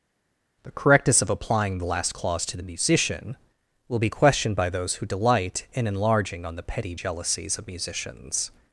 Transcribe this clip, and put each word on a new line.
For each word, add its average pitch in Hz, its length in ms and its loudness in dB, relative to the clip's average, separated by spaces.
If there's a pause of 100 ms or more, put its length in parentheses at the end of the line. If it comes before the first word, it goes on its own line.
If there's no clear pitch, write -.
(640)
The - 80 -14
correctness - 500 6
of - 80 0
applying 101 480 0
the 87 80 -4
last 87 280 -2
clause 85 340 -2
to - 100 -10
the 90 60 -10
musician 104 760 0 (500)
will 120 120 0
be 107 100 4
questioned 123 480 4
by 90 140 0
those 90 260 -2
who - 100 -6
delight 101 680 0
in 123 140 -2
enlarging 95 580 0
on 85 100 -8
the 85 80 -10
petty - 320 -6
jealousies 87 680 -4
of 107 80 -12
musicians. - 840 -8 (220)